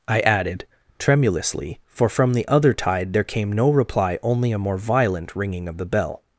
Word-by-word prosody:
I - - +2
added, - - +1 0.3
tremulously, 135 - +1
for - - +1
from 130 -2 +2
the 115 - -1
other 145 -2 +5
tide 90 0 -3
there 105 -1 +2
came 105 -1 -4
no 120 +7 +3
reply 105 -10 +1
only 120 0 0
a 105 - -2
more 100 -1 -3
violent 100 -6 -1
ringing 95 -3 -5
of 85 0 -10
the 95 - -6
bell. - - -3
105 Hz, 190 wpm, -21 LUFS, 95-125 Hz, 0.3 s, other